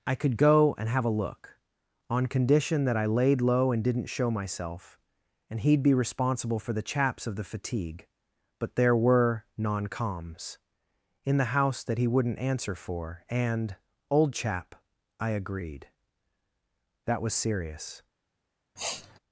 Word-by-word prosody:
I 130 - 0
could 130 -2 0
go 150 +2 +7
and 110 - -3
have 130 +1 +1
a - - +2
look 105 -4 -5 0.5
on 125 +2 +1
condition 140 +3 +3
that 120 -3 +1
I 110 - +1
laid 125 +5 +3
low 125 +1 +3
and 115 -2 0
didn't 125 -1 0
show 125 -3 -1
myself, 90 -4 -7 0.5
and 115 0 -6
he'd 150 -1 +4
be 140 - +6
responsible 125 -2 0
for 115 +2 -5
the 110 - -2
chaps 135 +2 -1
of 110 - -4
the 105 - -5
fatigue, 95 -5 -7 0.5
but - - -6
there 120 -1 +5
were 120 -1 +4
non 105 -2 -2
coms. 90 -6 -7 0.7
in 140 +1 +2
the 130 -3 +1
house 140 -3 +1
that 115 -1 -3
he 120 - +3
wouldn't 120 -1 +1
answer 130 -5 -2
for 85 -1 -9
and, 115 -4 -1 0.3
old 145 -1 +4
chap, 90 -8 -4 0.5
I 115 - -2
agreed!" 95 -8 -6 1.2
"That 120 0 -1
was 115 -1 -1
serious." 85 -8 -3
120 Hz, 150 wpm, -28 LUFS, 105-130 Hz, 1.2 s, go